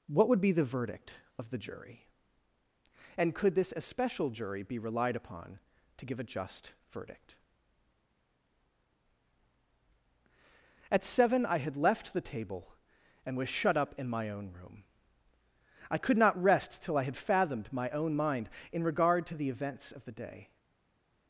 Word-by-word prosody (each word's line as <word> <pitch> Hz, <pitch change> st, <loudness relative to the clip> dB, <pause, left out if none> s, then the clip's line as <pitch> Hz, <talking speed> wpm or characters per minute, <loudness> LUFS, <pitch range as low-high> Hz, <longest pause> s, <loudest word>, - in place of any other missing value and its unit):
What 170 Hz, +9 st, +5 dB
would 250 Hz, -7 st, +5 dB
be 200 Hz, 0 st, +5 dB
the 170 Hz, -3 st, +3 dB
verdict 120 Hz, -5 st, -6 dB, 0.2 s
of 125 Hz, -3 st, -10 dB
the 125 Hz, -, -5 dB
jury, 105 Hz, -, -14 dB, 1.1 s
and 170 Hz, -2 st, +2 dB
could 195 Hz, -1 st, +3 dB
this 190 Hz, -1 st, +1 dB
especial 250 Hz, -, -2 dB
jury 100 Hz, -4 st, -7 dB
be 115 Hz, +5 st, -7 dB
relied 115 Hz, +2 st, -1 dB
upon 120 Hz, -, -12 dB, 0.4 s
to -, -, -14 dB
give -, -, -6 dB
a -, -, -5 dB
just -, -, -9 dB, 0.2 s
verdict? -, -, -15 dB, 3.5 s
At 195 Hz, -1 st, +4 dB
seven 245 Hz, +4 st, +4 dB
I 175 Hz, -, +1 dB
had 150 Hz, -1 st, -5 dB
left 200 Hz, +9 st, +2 dB
the 180 Hz, -, -1 dB
table 95 Hz, -, -9 dB, 0.6 s
and 130 Hz, 0 st, -5 dB
was 130 Hz, -1 st, -3 dB
shut 155 Hz, +5 st, +3 dB
up 140 Hz, -2 st, 0 dB
in 135 Hz, -3 st, -6 dB
my 115 Hz, -2 st, -3 dB
own 100 Hz, -2 st, -9 dB
room. 90 Hz, +4 st, -19 dB, 1.1 s
I 160 Hz, -, 0 dB
could 260 Hz, +9 st, +2 dB
not 205 Hz, -5 st, +6 dB
rest 185 Hz, -5 st, +4 dB
till 160 Hz, -5 st, -1 dB
I 140 Hz, -, +2 dB
had 135 Hz, -1 st, -5 dB
fathomed 185 Hz, -, +1 dB
my 125 Hz, -1 st, -3 dB
own 150 Hz, +1 st, -1 dB
mind 145 Hz, -7 st, -1 dB, 0.2 s
in 170 Hz, -, -3 dB
regard 170 Hz, +1 st, +3 dB
to 170 Hz, -, -8 dB
the 145 Hz, -3 st, -2 dB
events 135 Hz, 0 st, -6 dB
of -, -, -17 dB
the -, -, -12 dB
day. -, -, -13 dB
145 Hz, 155 wpm, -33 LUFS, 120-180 Hz, 3.5 s, not